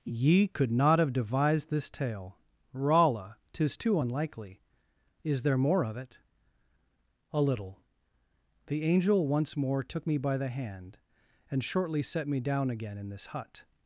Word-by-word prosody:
"Ye 155 - +4
could 140 -10 -1
not 145 +7 +5
have 155 -6 +2
devised 140 +6 +1
this 150 -2 -1
tale, 100 -8 -6 0.4
Rolla. 135 - +3 0.2
'Tis 155 -4 -1
too 220 -6 +1
unlikely. 120 - -4 0.6
Is 145 -5 -1
there 140 -3 +3
more 155 +8 +3
of 110 0 -6
it?" 125 -1 -12 1.1
"A 150 - 0
little. 105 -9 -1 0.9
The 150 +2 -3
angel 180 +1 +4
once 150 +1 0
more 135 -1 0
took 165 +2 -8
me 155 -3 +1
by 140 -1 -1
the 135 0 -3
hand, 100 -7 -9 0.5
and 135 -2 -1
shortly 160 +1 -1
set 160 0 -2
me 140 -2 -1
down 140 0 -1
again 110 -3 -7
in 100 0 -9
this 100 0 -9
hut. - - -11
140 Hz, 155 wpm, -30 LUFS, 120-155 Hz, 1.1 s, not